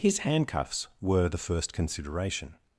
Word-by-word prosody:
His 200 -1 +6
handcuffs 130 - +1
were 95 -2 +4
the 85 - -4
first 85 -1 -2
consideration. 85 +2 -3
90 Hz, 130 wpm, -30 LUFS, 80-95 Hz, -, His